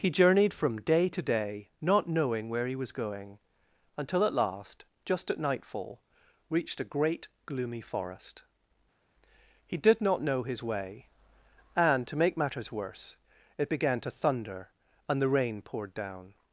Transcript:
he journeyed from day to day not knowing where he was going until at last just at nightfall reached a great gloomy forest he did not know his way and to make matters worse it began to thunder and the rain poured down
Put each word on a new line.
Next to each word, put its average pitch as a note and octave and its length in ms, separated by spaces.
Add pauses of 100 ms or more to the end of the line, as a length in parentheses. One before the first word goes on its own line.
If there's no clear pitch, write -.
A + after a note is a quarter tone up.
he F#3+ 80
journeyed F#3 420
from A#2 300
day E3+ 280
to F3+ 120
day G#2+ 460 (120)
not F3+ 300
knowing A#2+ 400
where A#2 160
he B2+ 100
was C3 160
going G2+ 460 (640)
until F3+ 260
at G3+ 80
last G2+ 500 (220)
just F3+ 240
at - 80
nightfall A2+ 640 (500)
reached E3+ 300
a C3+ 40
great D#3 440 (180)
gloomy A#2+ 360
forest F#2 600 (1200)
he E3+ 140
did A3 240
not G3 180
know C3+ 220
his A#2+ 200
way G#2+ 440 (680)
and C#3+ 320
to - 80
make E3 220
matters C#3 340
worse - 460 (400)
it C#3+ 140
began C3 300
to C3 100
thunder G#2+ 580 (400)
and C#3 100
the C3+ 100
rain A#2+ 340
poured G#2 320
down F#2+ 400 (180)